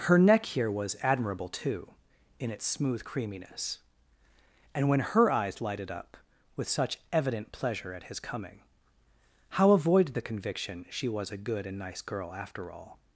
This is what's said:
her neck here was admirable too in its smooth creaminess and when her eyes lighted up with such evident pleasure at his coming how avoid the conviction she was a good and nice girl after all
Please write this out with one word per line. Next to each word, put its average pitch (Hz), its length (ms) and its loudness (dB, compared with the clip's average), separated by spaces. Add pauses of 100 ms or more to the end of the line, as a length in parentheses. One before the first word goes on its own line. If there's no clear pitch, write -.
her 175 120 8
neck 208 300 8
here 113 240 0
was 101 320 -4
admirable 107 440 0
too 98 460 -6 (460)
in 120 100 -4
its 107 160 -8
smooth 131 380 -2
creaminess - 760 -8 (960)
and 139 160 2
when 139 120 4
her 220 280 4
eyes 107 320 -2
lighted 101 300 -4
up - 260 -12 (380)
with 131 120 -4
such - 300 -2 (160)
evident 135 380 -2
pleasure 101 420 -6
at 90 160 -12
his - 100 -10
coming 101 440 -10 (840)
how 196 240 8
avoid 170 420 6
the 120 120 -4
conviction 98 640 -6
she - 180 -4
was 104 240 -4
a 104 60 -8
good 101 300 -4
and 98 100 -6
nice 92 240 -8
girl 92 320 -6
after 95 380 -8
all 85 260 -16 (180)